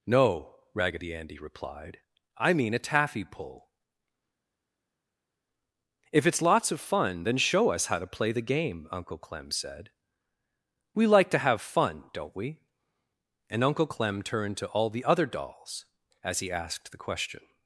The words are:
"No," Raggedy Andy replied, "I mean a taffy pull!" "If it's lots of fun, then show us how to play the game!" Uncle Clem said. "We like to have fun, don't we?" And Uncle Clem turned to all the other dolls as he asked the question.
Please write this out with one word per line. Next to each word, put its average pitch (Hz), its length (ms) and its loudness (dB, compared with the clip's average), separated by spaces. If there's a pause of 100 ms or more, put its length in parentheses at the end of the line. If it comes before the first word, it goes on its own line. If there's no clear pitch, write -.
"No," 107 560 2 (120)
Raggedy 87 400 -2
Andy 78 240 -12
replied, 73 600 -14 (360)
"I 123 180 2
mean 120 200 2
a 120 60 0
taffy 147 440 0
pull!" 65 460 -14 (2500)
"If 151 140 6
it's 165 160 2
lots 190 280 6
of 156 80 -2
fun, 95 440 0
then 120 160 0
show 185 320 4
us 85 160 0
how 95 100 2
to 90 100 -4
play 113 260 -2
the 117 100 -2
game!" 117 480 -4
Uncle 87 260 -8
Clem 73 340 -14
said. 71 400 -8 (1040)
"We 220 140 4
like 202 240 6
to 151 80 4
have 131 220 2
fun, 82 520 -2
don't 76 220 -10
we?" 131 300 -8 (840)
And 117 140 0
Uncle 147 240 2
Clem 101 360 -2
turned 104 340 -4
to 98 120 -6
all 110 220 0
the 113 140 -6
other 165 220 4
dolls - 580 -10 (400)
as 92 160 -2
he 92 100 -6
asked 85 420 -6
the - 120 -16
question. - 380 -6 (240)